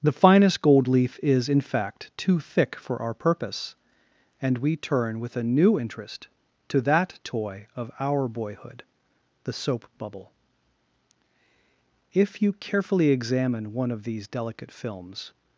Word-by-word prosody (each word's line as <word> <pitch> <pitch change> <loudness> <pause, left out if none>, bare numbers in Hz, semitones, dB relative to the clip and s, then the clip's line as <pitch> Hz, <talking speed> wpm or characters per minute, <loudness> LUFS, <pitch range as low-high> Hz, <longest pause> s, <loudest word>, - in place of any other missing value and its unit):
The 150 - +4
finest 190 +5 +7
gold 140 -4 +7
leaf 125 -1 +2
is, 130 -5 +2
in 140 0 +3
fact, 105 -5 -5
too 185 -3 +2
thick 145 - 0
for - - -7
our 115 0 -4
purpose, 165 - -2 0.7
and 130 -1 0
we 150 +6 0
turn 120 -7 -2
with 120 +1 -8
a 120 - -2
new 155 - +4
interest 115 -3 -9 0.4
to 140 - +2
that 160 +7 +1
toy 105 -3 -7
of 120 0 -8
our 135 -1 -1
boyhood 110 -2 -10 0.6
the - - -6
soap - - -4
bubble. - - -13 1.8
If 200 +3 +1
you 205 -1 +3
carefully 195 -4 +1
examine 125 -4 0
one 125 0 -2
of 110 -3 -7
these 110 -3 -7
delicate 115 -1 -8
films 95 -5 -11
130 Hz, 145 wpm, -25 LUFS, 115-155 Hz, 1.8 s, finest